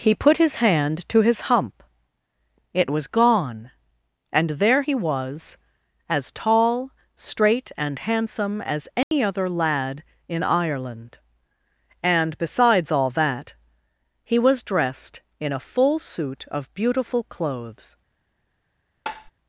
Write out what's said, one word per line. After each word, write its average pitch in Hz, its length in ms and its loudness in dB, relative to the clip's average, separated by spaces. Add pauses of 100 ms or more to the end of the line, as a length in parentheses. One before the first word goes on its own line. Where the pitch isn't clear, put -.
He 214 140 4
put 311 220 4
his 320 180 2
hand 160 540 0
to 226 120 4
his 226 200 2 (100)
hump. 170 320 0 (880)
It 180 160 0
was 147 160 -2
gone! 156 640 2 (640)
And 160 200 2
there 220 300 2
he 277 140 -2
was, 147 640 -4 (500)
as 151 240 -2
tall, 233 600 0 (240)
straight, - 600 0
and 143 220 -4
handsome 214 640 -4
as - 340 -6
any 277 300 0
other 190 240 -2
lad 151 560 -2 (240)
in 165 140 -4
Ireland. 127 760 -2 (840)
And, 165 340 0
besides 196 560 2
all 135 200 2
that, 139 420 -2 (680)
he 233 160 0
was 247 240 2
dressed 139 600 -4 (180)
in 143 140 -2
a 131 140 -8
full 277 300 2
suit 139 500 -6
of - 260 -8
beautiful 240 500 -2
clothes. 123 720 -8 (1500)